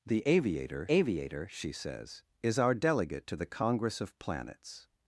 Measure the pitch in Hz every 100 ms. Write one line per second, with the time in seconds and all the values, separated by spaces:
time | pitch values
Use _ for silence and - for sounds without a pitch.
0 | - 113 - 180 120 76 65 69 90 170
1 | 147 82 69 73 92 - 80 - 78 58
2 | 57 - _ _ 117 113 123 117 160 143
3 | 80 71 - 82 85 - 110 120 113 -
4 | 101 _ - 76 60 - - - - _